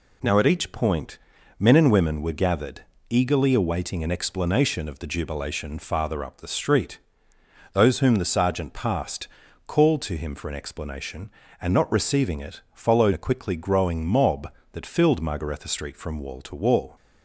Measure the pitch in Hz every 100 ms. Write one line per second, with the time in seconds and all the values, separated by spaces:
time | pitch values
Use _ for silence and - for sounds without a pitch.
0 | _ _ 123 101 117 180 - - 110 82
1 | 67 - _ _ _ _ 104 147 151 104
2 | 80 78 80 76 92 82 71 - - _
3 | _ 120 127 143 135 123 85 85 87 90
4 | 80 87 - 92 87 104 143 - 76 69
5 | 76 85 78 76 71 - 78 - - 82
6 | 78 73 67 _ - - - 143 - -
7 | _ _ _ _ _ - - 98 117 123
8 | 135 110 85 104 90 85 71 - 120 90
9 | 69 - - - - _ - - 156 156
10 | - 85 78 71 78 71 - - 73 67
11 | - 76 107 _ - - 87 107 - 107
12 | - 143 113 76 73 - _ _ - 117
13 | 107 90 - 127 - 85 92 95 92 82
14 | 80 120 120 71 71 - _ 82 - -
15 | 170 120 78 76 76 73 - - 73 71
16 | 82 78 69 65 - 73 107 123 95 -
17 | _ _